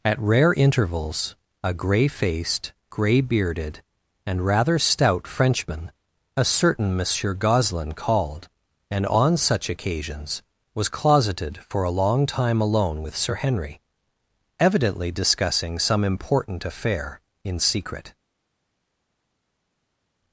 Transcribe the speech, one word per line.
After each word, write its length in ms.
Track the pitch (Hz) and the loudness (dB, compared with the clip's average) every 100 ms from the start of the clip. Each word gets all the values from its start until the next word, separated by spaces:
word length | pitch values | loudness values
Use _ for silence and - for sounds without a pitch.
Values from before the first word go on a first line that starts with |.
At 160 | 110 107 | 0 0
rare 320 | 104 113 160 | 2 4 4
intervals 800 | - 139 135 92 82 78 - - - _ _ | 6 4 4 0 -2 -4 -6 -8 -12 _ _
a 120 | 95 | -6
grey 320 | 85 92 101 143 | -4 0 2 2
faced, 680 | - 98 82 85 - - _ _ | 0 -2 -2 -4 -6 -8 _ _
grey 320 | - 107 127 | -2 2 2
bearded, 640 | 127 117 90 85 78 - _ _ _ _ | 2 0 0 -2 -8 -10 _ _ _ _
and 180 | - 92 | -4 -2
rather 360 | 92 104 127 165 | 2 2 2 2
stout 480 | - - 127 90 - | 0 2 2 2 -4
Frenchman 640 | - 131 120 - 80 85 _ _ _ _ | 0 2 2 -4 -8 -10 _ _ _ _
a 80 | - | -2
certain 540 | 123 - 170 160 101 92 | 2 4 4 2 0 0
Monsieur 380 | 90 - 104 | 0 -2 -2
Goslin 580 | 95 107 123 117 87 78 | 0 2 2 2 -2 -6
called, 560 | 80 - 110 80 76 - _ _ _ _ | -6 -2 0 -2 -8 -16 _ _ _ _
and 160 | 101 | -4
on 320 | 98 107 139 170 | 2 4 4 2
such 320 | - 104 - | 2 0 -2
occasions 720 | 87 98 82 76 73 76 - _ _ _ | -6 -4 -6 -6 -10 -8 -10 _ _ _
was 160 | 107 104 | -4 -4
closeted 680 | - 151 147 104 90 78 - - | 0 4 4 4 -4 -8 -10 -6
for 140 | 101 | -2
a 80 | 90 | 0
long 340 | 92 95 127 | 2 2 2
time 360 | 143 - 123 117 | 0 0 0 2
alone 420 | 107 107 92 78 | 2 2 0 -2
with 160 | 78 - | -6 -4
Sir 180 | - | -4
Henry, 460 | - 135 117 73 - _ _ _ _ _ _ _ - | -2 -2 -2 -4 -12 _ _ _ _ _ _ _ 2
evidently 540 | 175 190 113 - 87 | 2 4 0 0 -4
discussing 680 | 87 95 - 90 - 85 82 | -2 0 0 0 -2 -4 -4
some 260 | - 107 | 0 2
important 600 | 101 95 - 139 - 90 | 2 -2 0 -2 -2 -6
affair 540 | 90 - 120 95 - - _ _ | -8 -4 -2 -2 -4 -12 _ _
in 160 | 98 87 | -6 -2
secret. 540 | - 104 - - - _ _ _ _ _ _ _ _ _ _ _ _ _ _ _ _ _ _ _ _ _ _ | 0 -2 -6 -12 -14 _ _ _ _ _ _ _ _ _ _ _ _ _ _ _ _ _ _ _ _ _ _